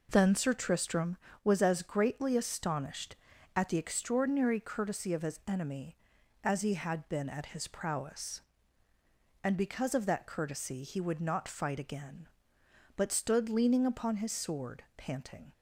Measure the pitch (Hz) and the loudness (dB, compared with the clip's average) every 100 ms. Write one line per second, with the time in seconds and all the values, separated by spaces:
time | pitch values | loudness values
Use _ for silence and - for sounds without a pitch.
0 | - 202 190 196 262 240 - 175 - 170 | 4 6 6 6 2 0 0 0 0 -2
1 | 170 180 - - 214 196 190 175 - 208 | -2 -6 -12 -2 4 6 6 4 0 2
2 | 220 - 269 240 - - 185 151 135 - | 2 2 0 0 0 -4 -2 -2 -4 -8
3 | - - _ - - - 185 165 - - | -12 -16 _ -20 -4 -2 0 0 -2 -6
4 | - 240 269 277 247 226 - - 208 202 | 0 2 2 2 2 0 -2 -4 -4 -4
5 | 196 165 160 - - 190 151 139 131 - | -2 -2 -2 -4 -4 -2 -2 -6 -10 -18
6 | _ _ _ _ 196 196 208 180 170 160 | _ _ _ _ 0 2 2 0 -2 -4
7 | - 147 139 139 - 160 - - 165 143 | -2 -4 -4 -6 -8 -10 -10 -6 -4 -4
8 | 139 - - - _ _ _ _ _ _ | -6 -10 -10 -12 _ _ _ _ _ _
9 | _ _ _ _ 196 190 196 - 262 269 | _ _ _ _ -2 0 -2 -2 0 2
10 | 196 160 - - 151 139 - 131 135 190 | 2 0 -2 -4 -4 -4 -8 -8 -6 -4
11 | 175 160 165 180 - - 147 139 135 143 | -2 -2 0 -2 -4 -6 -4 -4 -6 -10
12 | 139 147 156 _ _ _ _ - - - | -10 -14 -18 _ _ _ _ -20 -14 -2
13 | 196 - - 233 226 220 240 254 254 247 | 0 0 4 2 4 4 6 6 4 0
14 | 233 214 226 - - 151 123 120 - - | -2 0 -2 -4 -4 -4 -6 -10 -18 -14
15 | - 131 - - 78 _ | -8 -6 -8 -16 -18 _